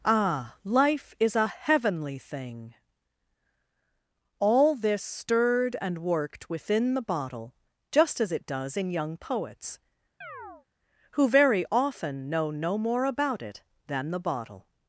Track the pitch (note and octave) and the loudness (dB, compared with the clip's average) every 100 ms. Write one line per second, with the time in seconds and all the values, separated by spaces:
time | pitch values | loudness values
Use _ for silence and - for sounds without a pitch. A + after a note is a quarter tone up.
0 | - A3 G3 D3 A#2 - G3 B3 C#4+ D4+ | 4 4 4 0 -4 -14 0 4 4 2
1 | - - A3 A3+ G#3+ - - D4+ A3+ E3+ | -6 0 0 2 -2 -2 2 4 4 0
2 | C#3+ C3+ - C#3+ B2+ A#2 A2+ A2+ _ _ | -4 -8 -8 -8 -8 -12 -14 -20 _ _
3 | _ _ _ _ _ _ _ _ _ _ | _ _ _ _ _ _ _ _ _ _
4 | _ _ _ _ G3+ A#3+ D4 C#4 G#3 G#3 | _ _ _ _ 4 6 6 4 0 0
5 | - - - A#3 A#3+ B3 B3 A#3 F#3+ E3+ | -4 -12 0 2 4 2 0 -2 -4 -4
6 | F3 E3 D3 - - E3 - G#3+ B3 C4 | 0 0 -2 -8 -8 -8 0 2 2 0
7 | A3+ E3 C3 A#2+ A2+ _ _ _ _ C#4+ | -2 -2 -2 -8 -12 _ _ _ _ 4
8 | E4 - G3+ E3 - C3+ C3+ G3+ F#3 F3 | 4 2 -2 -2 -4 -4 -2 -2 -2 -2
9 | D#3 D#3+ - B3 C3 G#2 - - _ _ | -4 -6 -4 -4 -4 -10 -14 -14 _ _
10 | _ _ F5 B4+ F#4+ D#4+ _ _ _ _ | _ _ -14 -12 -12 -16 _ _ _ _
11 | _ - C4+ C4+ C#4+ G3+ - A3+ C#4+ - | _ 0 4 6 4 2 0 0 0 -4
12 | D3+ C3+ C3+ D#3+ D#3 D3+ E3 G#3 A3+ B3 | -8 -6 -4 -2 -2 -2 -2 -2 -2 0
13 | C4 B3+ C#4+ A#3+ A2 - _ _ - C#3 | -2 -2 -2 -2 -8 -12 _ _ -6 -4
14 | D3 F3+ F3 C3 A2+ G2 _ _ | -2 -4 -2 -4 -6 -16 _ _